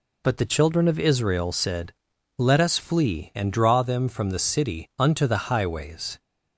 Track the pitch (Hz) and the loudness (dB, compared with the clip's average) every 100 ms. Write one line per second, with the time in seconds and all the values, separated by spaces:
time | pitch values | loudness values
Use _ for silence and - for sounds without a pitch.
0 | _ _ 131 - 110 - 160 165 170 160 | _ _ -4 -2 -2 2 2 4 2 2
1 | 160 131 107 90 87 - 104 87 87 _ | 0 2 2 0 -2 -2 -4 -4 -8 _
2 | _ _ _ - 127 143 170 - - 165 | _ _ _ -2 2 4 2 -2 -2 0
3 | 139 78 - - 101 101 113 123 123 123 | 0 -2 -8 -4 -2 2 4 4 0 -2
4 | 127 - 101 92 - - 143 80 - - | -4 -2 -2 -2 -2 -2 -2 -6 -12 0
5 | 135 156 135 104 - 120 92 80 76 80 | 0 2 0 0 0 -2 0 -4 -8 -10
6 | - - _ _ _ | -12 -12 _ _ _